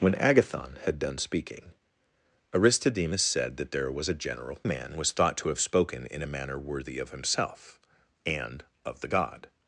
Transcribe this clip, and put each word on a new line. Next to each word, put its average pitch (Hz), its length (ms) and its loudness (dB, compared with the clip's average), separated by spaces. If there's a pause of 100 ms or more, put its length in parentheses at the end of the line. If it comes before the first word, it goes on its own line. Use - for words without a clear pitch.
When 95 140 6
Agathon 67 680 4
had 78 120 2
done 71 220 -4
speaking, - 540 -6 (800)
Aristodemus 98 680 4
said 65 360 0
that 71 120 -4
there 67 220 -2
was 73 180 -4
a 82 60 0
general 64 500 -8
man 69 300 -4
was 78 160 0
thought 85 240 4
to - 140 -2
have 73 100 -2
spoken 65 460 0
in 76 160 -8
a 71 120 -6
manner 67 240 -6
worthy 69 400 -6
of 65 120 -6
himself, - 680 -4 (460)
and 67 400 -4 (220)
of 60 160 -8
the - 100 -4
god. 73 380 -2 (200)